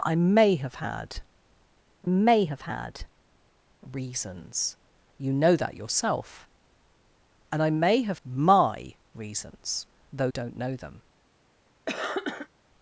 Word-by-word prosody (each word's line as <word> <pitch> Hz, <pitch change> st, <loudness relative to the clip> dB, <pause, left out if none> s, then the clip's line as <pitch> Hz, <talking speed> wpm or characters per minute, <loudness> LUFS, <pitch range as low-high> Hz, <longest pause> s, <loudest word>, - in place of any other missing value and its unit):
"I 160 Hz, -, +1 dB
may 195 Hz, +4 st, +6 dB
have 135 Hz, -5 st, -7 dB
had -, -, -8 dB, 0.9 s
may 205 Hz, +4 st, +5 dB
have 145 Hz, -7 st, -5 dB
had... 65 Hz, +1 st, -9 dB, 0.9 s
reasons. 125 Hz, -10 st, -4 dB, 0.4 s
You 135 Hz, 0 st, -3 dB
know 160 Hz, +6 st, +6 dB
that 160 Hz, -, -4 dB
yourself." -, -, -2 dB, 1.0 s
"And 155 Hz, +1 st, 0 dB
I 155 Hz, -, +3 dB
may 175 Hz, +11 st, +4 dB
have 195 Hz, -7 st, -4 dB
my 130 Hz, -, +4 dB, 0.2 s
reasons, 105 Hz, -2 st, -6 dB, 0.3 s
though 135 Hz, -2 st, -1 dB
don't 120 Hz, -3 st, -8 dB
know 125 Hz, +2 st, -5 dB
them." -, -, -16 dB
140 Hz, 105 wpm, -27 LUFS, 125-180 Hz, 1.0 s, may